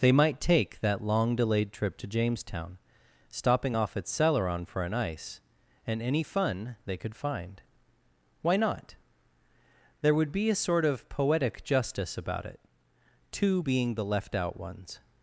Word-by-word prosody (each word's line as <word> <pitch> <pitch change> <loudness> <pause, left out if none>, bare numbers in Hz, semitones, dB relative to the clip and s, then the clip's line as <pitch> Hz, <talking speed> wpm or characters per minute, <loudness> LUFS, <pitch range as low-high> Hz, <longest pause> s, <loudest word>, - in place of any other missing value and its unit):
They 125 -1 +8
might 150 +3 +5
take 175 -3 +3
that 105 -1 +1
long 110 +3 +2
delayed 110 -4 +2
trip 100 -1 -3
to - - -8
Jamestown, 100 -6 -3 0.5
stopping 125 -1 +2
off 110 -1 0
at 95 - -4
Celeron 95 - +2
for 90 +1 -4
an 85 +3 -4
ice, 105 -10 -4 0.4
and 110 0 -2
any 135 +7 +1
fun 125 - -2
they 95 - -3
could 110 +4 -8
find. 100 -10 -6 0.8
Why 170 +3 +3
not? 215 +1 -1 1.1
There 150 0 +5
would 155 -1 +2
be 205 +6 +1
a 215 - +4
sort 170 -4 +2
of 140 -6 0
poetic 140 -3 +1
justice 115 - -1
about - - -4
it, - - -12 0.7
two 190 -3 +2
being 130 -6 +1
the 110 -1 -3
left 105 0 -2
out 90 -3 -2
ones. 90 +1 -11
115 Hz, 160 wpm, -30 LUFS, 100-150 Hz, 1.1 s, They